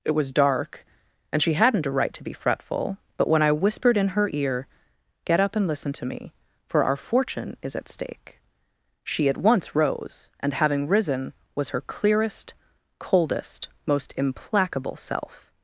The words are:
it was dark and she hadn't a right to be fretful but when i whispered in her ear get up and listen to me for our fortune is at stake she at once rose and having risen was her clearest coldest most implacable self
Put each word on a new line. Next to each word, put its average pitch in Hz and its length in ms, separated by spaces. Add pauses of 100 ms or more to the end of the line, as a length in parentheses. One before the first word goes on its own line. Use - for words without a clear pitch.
it - 80
was 147 200
dark 139 540 (460)
and 151 100
she 160 120
hadn't 202 320
a 135 60
right 135 220
to - 100
be 120 100
fretful - 640 (200)
but 139 100
when 156 140
i 151 100
whispered 208 460
in 196 120
her 202 240
ear 135 340 (580)
get 170 140
up 196 160
and 202 120
listen 147 260
to - 120
me - 280 (340)
for 151 160
our 139 140
fortune - 640
is 135 140
at - 120
stake - 540 (600)
she - 260
at 127 80
once 196 380
rose - 540 (100)
and 143 140
having 143 340
risen 147 460 (220)
was 143 140
her 131 120
clearest - 720 (460)
coldest - 680 (160)
most 143 300
implacable 139 800
self - 560 (120)